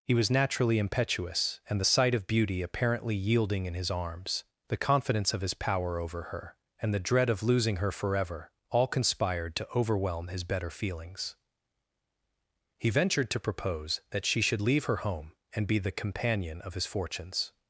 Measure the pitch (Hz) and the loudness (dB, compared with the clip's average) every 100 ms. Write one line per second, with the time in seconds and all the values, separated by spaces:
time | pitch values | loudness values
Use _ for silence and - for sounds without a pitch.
0 | - 120 107 131 135 - 120 110 101 - | 4 4 6 4 2 2 4 4 4 0
1 | 117 - 87 85 - - - 101 95 - | 0 -2 -2 -2 -4 -6 -4 0 2 4
2 | 127 120 92 113 104 92 87 - 120 117 | 4 2 2 2 2 0 -4 0 0 0
3 | 117 104 98 117 104 98 92 87 87 90 | -2 -2 2 4 4 0 -2 -4 -2 -2
4 | 85 85 95 - _ _ _ 117 - 139 | -4 -8 -8 -8 _ _ _ -2 2 2
5 | - 110 101 98 92 - - 95 90 85 | 2 0 0 -2 -4 -4 -2 0 0 -2
6 | 85 85 80 90 90 _ _ _ 110 101 | -4 -6 -8 -10 -10 _ _ _ 0 0
7 | 90 127 123 104 110 123 113 90 98 - | 2 2 4 2 4 4 2 0 -2 0
8 | 101 98 90 82 - _ _ 120 127 131 | 0 0 -2 -6 -12 _ _ 2 2 2
9 | 120 - 95 87 85 - - 123 113 104 | 0 0 -2 0 -4 -6 -2 0 2 2
10 | 95 85 90 92 87 95 87 - 101 85 | 0 -2 -6 -8 -4 -4 -4 -4 -4 -4
11 | 85 95 - - _ _ _ _ _ _ | -10 -10 -10 -12 _ _ _ _ _ _
12 | _ _ _ _ _ _ _ _ 117 113 | _ _ _ _ _ _ _ _ 2 2
13 | 185 - 123 113 - - 98 80 78 - | 2 0 0 -2 -2 -2 -4 -4 -4 -8
14 | _ 101 - 117 - 110 104 147 - 104 | _ -4 -2 0 0 2 2 2 0 -2
15 | 104 82 78 _ _ - 101 107 95 - | -2 -4 -8 _ _ -4 0 2 0 -2
16 | 104 - 120 110 85 82 98 92 - 104 | -6 -2 0 0 -2 -6 -8 -6 -4 -4
17 | 85 - 90 - - _ | -4 -6 -6 -6 -6 _